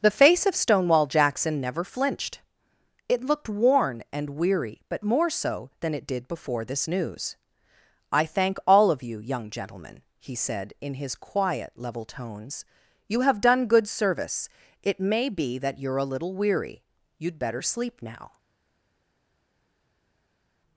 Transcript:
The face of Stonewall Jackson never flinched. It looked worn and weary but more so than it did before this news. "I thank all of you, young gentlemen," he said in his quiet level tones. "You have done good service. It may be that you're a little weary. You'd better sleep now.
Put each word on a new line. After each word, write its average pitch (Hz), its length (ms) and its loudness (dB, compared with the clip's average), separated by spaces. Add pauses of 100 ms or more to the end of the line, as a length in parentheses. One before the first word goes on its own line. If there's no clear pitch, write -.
The 208 100 6
face 339 360 6
of 370 80 2
Stonewall 175 500 4
Jackson 147 560 2
never 131 220 -4
flinched. - 580 -4 (640)
It 240 160 0
looked 285 240 -2
worn 208 540 2 (100)
and 143 200 -4
weary 156 580 -2
but - 140 -6
more 269 280 2
so 117 400 -4 (100)
than 160 140 -2
it 135 120 -8
did 127 220 -6
before 123 340 -4
this 131 280 -6
news. 160 480 -4 (760)
"I 156 140 2
thank 190 400 -2
all 202 240 8
of 135 140 -2
you, 113 160 -8
young 113 280 -6
gentlemen," 98 540 -12 (160)
he - 160 -12
said 101 460 -6
in 143 140 -6
his 135 200 -6
quiet 180 600 -4
level 120 280 -8
tones. 113 600 -12 (420)
"You 226 140 -2
have 254 200 2
done 247 300 4
good 220 180 6
service. 151 600 -4 (340)
It 196 160 0
may 214 300 0
be 147 320 -4
that 135 180 -4
you're 135 240 -2
a 139 80 -4
little 156 240 -4
weary. 185 480 -2 (380)
You'd 160 180 -6
better 123 240 -4
sleep 240 400 -6
now. 117 300 -14 (2500)